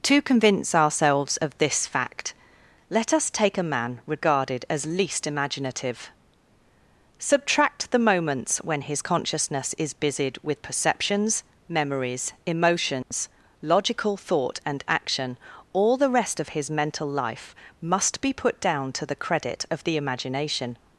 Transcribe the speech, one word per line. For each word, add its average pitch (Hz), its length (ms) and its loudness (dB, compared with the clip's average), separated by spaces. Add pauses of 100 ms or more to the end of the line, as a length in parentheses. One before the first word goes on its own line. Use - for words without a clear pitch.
To 277 160 6
convince 220 540 4
ourselves 147 640 4
of 151 220 -2
this - 260 2
fact, - 480 -4 (560)
let 220 240 2
us 311 160 2
take 202 280 2
a 175 120 0
man 120 380 -2
regarded 139 600 0
as 147 180 -2
least 175 420 -2
imaginative: 139 840 -4 (1080)
subtract - 720 0
the 247 80 2
moments 175 640 2
when 151 180 -2
his 147 220 -6
consciousness - 760 -2
is 151 140 -2
busied 139 500 -2
with 151 200 -4
perceptions, - 840 0 (240)
memories, 139 640 -2 (140)
emotions, 170 840 0 (340)
logical 202 540 2
thought 147 480 0
and 143 240 -4
action 135 500 -2 (360)
all 220 240 4
the 277 120 2
rest 247 300 0
of - 160 -6
his 151 140 -4
mental 151 360 -2
life 131 480 -6 (280)
must 180 400 -2
be 269 100 0
put - 300 -2
down 139 320 -2
to - 120 -6
the 139 140 -6
credit - 500 -4
of - 140 -4
the 160 140 0
imagination. 135 800 -4 (220)